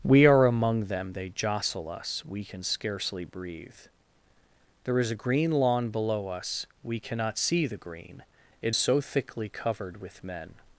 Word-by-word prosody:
"We 140 +2 +9
are 140 -3 +10
among 115 -2 +2
them; 95 -1 -5
they 95 -1 -7
jostle 105 +2 -2
us; - - -5
we 100 +2 -7
can 95 -2 -13
scarcely 100 -1 -3
breathe. 90 -1 -12 1.1
There 125 0 +1
is 120 -2 +1
a - - -2
green 135 +9 +1
lawn 120 -5 +2
below 110 -2 -2
us; 90 0 -4 0.2
we 115 0 -5
cannot 110 -1 -4
see 170 -3 +2
the 105 -5 -8
green, 85 -2 -15 0.4
it 115 0 0
so 125 +5 +4
thickly 120 -6 -4
covered 100 -6 -5
with - - -15
men. - - -10
110 Hz, 160 wpm, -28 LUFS, 95-125 Hz, 1.1 s, are